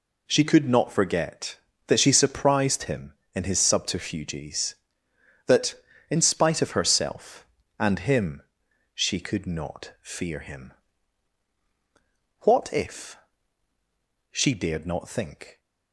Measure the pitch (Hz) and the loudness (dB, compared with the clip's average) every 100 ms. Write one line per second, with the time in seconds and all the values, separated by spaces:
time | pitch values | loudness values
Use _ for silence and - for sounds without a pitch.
0 | _ _ _ - 151 160 131 123 - - | _ _ _ 2 6 6 6 4 4 0
1 | 92 90 71 - - - _ _ - 120 | 2 0 -2 -8 -14 -14 _ _ 0 4
2 | 143 127 135 - 143 139 135 - - 67 | 6 4 2 2 2 4 2 -2 -4 -8
3 | 69 _ _ 98 95 90 - 101 - 87 | -8 _ _ -6 -2 0 2 2 -2 -8
4 | - 82 73 73 76 - - - _ _ | -6 -8 -8 -10 -10 -8 -8 -10 _ _
5 | _ _ _ _ - 123 - - _ _ | _ _ _ _ 2 2 2 -10 _ _
6 | _ 160 - - 160 156 131 - 87 - | _ 0 0 2 2 2 -2 0 0 0
7 | 73 - - - _ _ _ - 107 92 | -2 -8 -16 -20 _ _ _ -2 0 0
8 | 95 131 90 71 _ _ _ _ _ - | 2 0 0 -8 _ _ _ _ _ -6
9 | - 92 - 104 90 82 73 - - _ | -4 -4 -4 -4 -4 -6 -8 -12 -18 _
10 | - - 87 73 - 139 65 _ _ _ | -14 -8 -6 -6 -12 -16 -18 _ _ _
11 | _ _ _ _ _ _ _ _ _ _ | _ _ _ _ _ _ _ _ _ _
12 | _ _ _ _ - 240 - - - - | _ _ _ _ 4 4 2 -4 -4 -10
13 | - - _ _ _ _ _ _ _ _ | -16 -20 _ _ _ _ _ _ _ _
14 | _ _ _ - 156 107 87 78 80 87 | _ _ _ 0 0 0 -2 -4 -4 -6
15 | - - 82 - - _ _ _ _ | -4 -8 -8 -12 -20 _ _ _ _